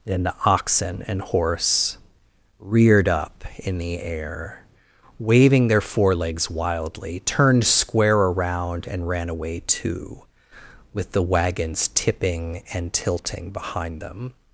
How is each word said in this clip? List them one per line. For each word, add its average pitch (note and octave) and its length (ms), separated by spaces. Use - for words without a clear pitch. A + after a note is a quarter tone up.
Then F#2 180
the F2+ 100
oxen F#2+ 640
and G2 140
horse - 760
reared G#2 480
up D#2+ 360
in F#2 200
the E2+ 220
air, E2 640
waving B2 480
their G#2+ 140
forelegs E2+ 680
wildly, E2 760
turned B2+ 400
square G#2+ 520
around, F2 680
and F2 200
ran E2+ 220
away, E2 380
too, - 560
with G2+ 180
the G2+ 100
wagons F2 720
tipping E2+ 720
and E2+ 180
tilting - 600
behind E2+ 500
them. B2 340